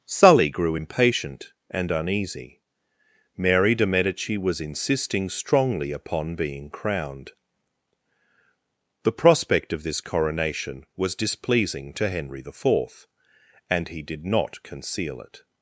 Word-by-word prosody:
Sully - - +8
grew 80 +2 -1
impatient 80 - 0 0.2
and 90 -1 -3
uneasy. 90 -5 -4 0.8
Mary 90 +4 +4
de' 110 -2 +2
Medici 95 +3 0
was 95 -4 -2
insisting 95 - -2
strongly 120 - 0
upon 80 +2 -5
being 70 -2 -6
crowned. 75 -10 -5 1.7
The - - +2
prospect 165 -2 +4
of 80 -2 -5
this 80 -3 -3
coronation 80 -4 -3
was 95 0 -2
displeasing 105 - -1
to 105 - 0
Henry 70 -7 -7
the - - -14
Fourth., - - -1 0.6
and 85 -3 0
he 80 -2 -9
did 75 +1 -10
not 110 +4 -1
conceal - - -7
it. - - -19
85 Hz, 120 wpm, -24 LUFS, 75-100 Hz, 1.7 s, Sully